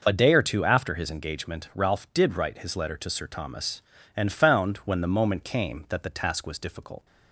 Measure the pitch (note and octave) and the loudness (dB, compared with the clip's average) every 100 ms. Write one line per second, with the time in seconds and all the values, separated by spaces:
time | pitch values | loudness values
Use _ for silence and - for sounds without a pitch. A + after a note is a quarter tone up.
0 | G#2+ G2 B2+ D#3+ - G#2 F2 B2 - D#2+ | 2 6 6 6 4 0 4 4 2 -6
1 | D2+ D#2 D#2+ D#2 - E2 - - F#2+ G2+ | -6 -6 -6 -6 -8 -10 -10 -2 0 0
2 | - - F3+ F2+ D2+ - E2+ F#2+ D#2 D#2 | -4 0 0 2 -4 -4 -8 -4 -4 -6
3 | - - D2 - C#2+ A1 - - _ - | -8 -8 -8 -8 -8 -8 -8 -8 _ -20
4 | - - G#2 - D#3 B2 F#2+ G2+ - F2+ | -10 -2 -2 4 6 6 2 -4 -2 -2
5 | E2+ G2+ A2 F#2+ - B2+ F#2+ D#2+ D#2 F2 | 0 2 0 -2 -4 -4 -4 -6 -8 -8
6 | F2 - F2+ - E2 D2+ - - - - | -6 -4 -4 -4 -8 -10 -10 -12 -14 -16
7 | _ _ _ | _ _ _